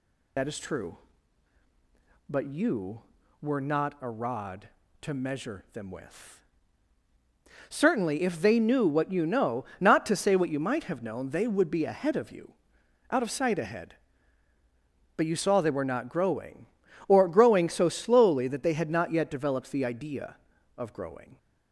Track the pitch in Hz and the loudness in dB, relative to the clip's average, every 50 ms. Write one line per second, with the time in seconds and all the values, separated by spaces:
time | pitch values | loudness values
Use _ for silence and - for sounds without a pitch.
0 | _ _ _ _ _ _ _ 135 135 143 - - - - 165 127 98 82 98 - | _ _ _ _ _ _ _ -6 -6 -6 -8 -10 -8 -6 -6 -6 -6 -10 -12 -16
1 | _ _ _ _ _ _ _ _ _ _ _ _ _ _ _ _ _ _ _ _ | _ _ _ _ _ _ _ _ _ _ _ _ _ _ _ _ _ _ _ _
2 | _ _ _ _ _ - 143 139 - 139 135 156 220 247 156 107 92 92 113 113 | _ _ _ _ _ -4 -4 -4 -4 -4 -6 -4 -4 -2 -2 -4 -6 -8 -12 -14
3 | _ _ _ _ _ _ _ _ - 147 143 139 135 143 151 143 147 147 147 - | _ _ _ _ _ _ _ _ -6 -4 -4 -4 -2 -2 -2 -2 -2 -4 -6 -8
4 | 131 123 113 110 117 120 127 107 101 98 92 101 - - _ _ _ _ _ _ | -10 -10 -8 -6 -6 -6 -6 -6 -8 -10 -12 -14 -18 -20 _ _ _ _ _ _
5 | - - 147 131 127 131 139 131 - 127 101 90 - _ _ 117 101 95 92 82 | -8 -8 -6 -4 -4 -6 -6 -8 -8 -12 -12 -14 -16 _ _ -14 -12 -12 -14 -14
6 | - - - - - - - - _ _ _ _ _ _ _ _ _ _ _ _ | -16 -20 -20 -20 -20 -20 -20 -20 _ _ _ _ _ _ _ _ _ _ _ _
7 | _ _ _ _ _ _ _ _ _ _ - - - _ - - - 311 349 240 | _ _ _ _ _ _ _ _ _ _ -20 -20 -20 _ -2 2 2 4 4 4
8 | 180 160 147 151 175 180 175 156 160 208 226 233 220 220 262 269 226 160 139 156 | 0 0 0 0 -2 -4 -2 2 2 4 4 4 4 2 2 4 2 4 2 2
9 | 165 185 190 180 160 160 208 277 233 143 117 127 - - - - 180 202 254 311 | 0 0 -2 -2 -2 0 0 0 0 0 -2 -4 -8 -10 -8 2 4 6 6 6
10 | - - 208 - - 208 190 185 175 - 156 143 156 202 269 330 - - 165 120 | 4 0 -2 0 2 2 2 2 2 0 -2 -4 -2 -2 -2 -4 -4 -6 -10 -8
11 | 117 113 110 123 135 135 131 170 220 247 202 196 190 151 165 165 151 117 110 - | -8 -8 -6 -6 -6 -6 -4 -2 -2 0 0 0 0 0 0 -4 -4 -4 -6 -4
12 | - 302 285 160 - - - - - - _ _ _ _ _ _ _ _ _ _ | -4 -2 -2 -2 -6 -8 -14 -18 -20 -20 _ _ _ _ _ _ _ _ _ _
13 | _ _ - 247 240 220 - - 269 254 208 160 117 92 113 92 85 - - _ | _ _ -4 -2 -2 -4 -4 -4 -2 -2 -2 -2 -4 -6 -10 -12 -14 -16 -20 _
14 | _ _ _ _ _ _ _ _ _ _ _ _ _ _ _ _ _ _ _ _ | _ _ _ _ _ _ _ _ _ _ _ _ _ _ _ _ _ _ _ _
15 | _ _ _ - 165 160 165 - - 196 196 196 156 156 131 139 135 131 127 123 | _ _ _ -4 -2 -2 -2 -2 0 2 2 4 2 2 0 0 -2 -2 -2 -4
16 | 117 127 - 165 185 190 151 104 - - - - 117 _ _ _ _ _ - - | -6 -6 -4 -2 0 0 -2 -4 -6 -14 -18 -20 -20 _ _ _ _ _ -20 -20
17 | - - 196 196 190 175 160 196 240 240 220 185 170 165 - - 185 165 - - | 2 6 6 8 8 8 8 8 8 8 8 6 4 2 2 2 2 2 0 -4
18 | - - 233 254 233 196 151 127 123 131 131 135 - 170 156 147 170 151 165 170 | 0 4 8 8 8 8 6 2 0 -2 -4 -2 -2 -2 0 0 -2 0 0 0
19 | 170 - 160 165 151 - 151 131 143 143 135 127 - - - 139 131 123 120 117 | 0 0 0 -2 -2 -2 -4 -4 -2 -2 -2 -2 -4 -4 -4 -4 -2 -4 -4 -8
20 | 143 156 143 104 92 - - _ _ _ _ _ _ _ _ - 123 107 - - | -10 -10 -8 -8 -10 -10 -14 _ _ _ _ _ _ _ _ -10 -10 -10 -8 -10
21 | 92 80 82 - - - 131 _ _ _ _ _ _ _ | -10 -10 -12 -16 -20 -20 -20 _ _ _ _ _ _ _